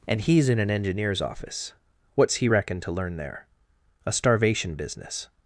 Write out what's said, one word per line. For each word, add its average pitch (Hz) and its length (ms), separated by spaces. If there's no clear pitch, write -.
"And 110 140
he's 156 280
in 117 100
an 104 120
engineer's 101 500
office - 520
what's - 200
he 120 140
reckon 98 340
to 82 120
learn 90 260
there? 73 300
A 107 80
starvation 107 640
business. - 520